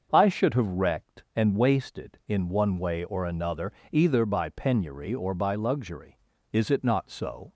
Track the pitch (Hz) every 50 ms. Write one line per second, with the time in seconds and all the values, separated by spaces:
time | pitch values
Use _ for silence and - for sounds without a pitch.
0 | _ _ - 165 202 202 - - 202 156 117 127 113 98 90 90 95 90 80 69
1 | _ _ _ - _ _ _ 113 110 104 98 101 120 135 139 139 - - _ -
2 | 67 - - _ _ - 107 98 90 87 92 104 104 104 92 87 90 87 85 85
3 | 87 - 101 92 90 87 87 82 85 85 85 76 90 101 _ - - - - 151
4 | 170 170 135 120 113 107 101 90 82 78 _ - - 131 127 113 90 73 69 71
5 | 71 92 117 127 92 95 95 87 101 98 101 107 107 117 139 147 110 85 85 73
6 | 71 - _ _ _ _ _ _ _ _ - 110 107 - 143 131 - 123 110 92
7 | - - - - 104 69 58 62 82 - _